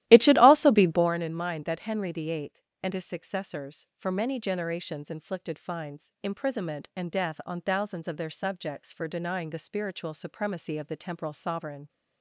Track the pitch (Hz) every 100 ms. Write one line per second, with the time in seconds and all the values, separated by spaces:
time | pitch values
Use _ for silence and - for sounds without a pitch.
0 | _ 233 285 269 254 294 294 208 180 165
1 | 170 170 165 165 175 160 151 165 220 214
2 | 190 160 156 160 143 _ _ _ 190 185
3 | - 170 - 190 196 156 139 - - _
4 | 190 185 240 269 202 185 170 170 - 147
5 | 147 156 - 185 - 151 - 170 151 147
6 | - _ 196 202 269 240 170 147 - -
7 | 175 190 175 160 - 175 196 190 208 175
8 | 165 156 160 - 196 185 160 143 - -
9 | 165 170 175 185 160 160 - 208 208 -
10 | 165 156 165 - 208 175 - 151 147 156
11 | - 170 156 143 180 165 160 143 147 _
12 | _ _